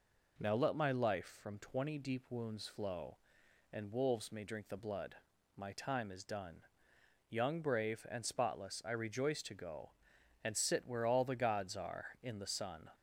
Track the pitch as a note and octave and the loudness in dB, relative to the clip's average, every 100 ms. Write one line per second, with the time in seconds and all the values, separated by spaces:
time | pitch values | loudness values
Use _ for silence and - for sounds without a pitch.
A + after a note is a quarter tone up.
0 | _ _ _ - G#2 A2 D3 C#3 D3 B2+ | _ _ _ -4 2 6 4 4 2 4
1 | A2+ F#2 - - G#2 G#2 - B2+ D3 D3+ | 4 4 -2 -10 -8 -8 -4 -2 0 -2
2 | C3+ B2+ - A#2+ A2+ G#2+ - - G2+ F2 | -2 -4 -2 -4 -4 -4 -8 -4 -2 -2
3 | C#2 - _ _ - _ _ G#2+ G#2 A#2 | -6 -10 _ _ -20 _ _ -6 -4 2
4 | C3+ A#2 - A2 G2+ A2 - G2 G#2+ F#2+ | 4 2 0 -8 -6 -8 -6 -6 -2 -2
5 | C#2+ - _ _ _ - G2 - - C3 | -4 -10 _ _ _ -10 -8 -6 -2 -2
6 | G#2 F#2 - G#2 F2+ E2 - _ _ _ | -2 -8 -6 -6 -6 -12 -20 _ _ _
7 | _ _ _ A2+ B2+ E3 D3+ A#2 A2 A2 | _ _ _ 2 2 2 2 4 2 -2
8 | - A#2+ G#2+ - A#2+ B1+ F#2+ - - A#2 | -4 -4 -2 2 2 2 -6 -6 -4 -2
9 | A2+ G#2+ C#3+ D3+ - G2+ F2+ D2+ - _ | 0 2 2 0 -6 -8 -6 -8 -10 _
10 | _ - _ _ A2+ G#2+ - F3 - A#2+ | _ -20 _ _ -2 2 4 2 2 2
11 | A#2 B2+ B2+ B2 A#2+ G#2 F#2 G2 F2 E2+ | 6 6 6 4 4 4 0 -4 -4 -4
12 | - - B2 G#2+ G2 - G2 D#2+ - - | -8 -8 -6 -4 -4 -4 -4 -6 -14 -18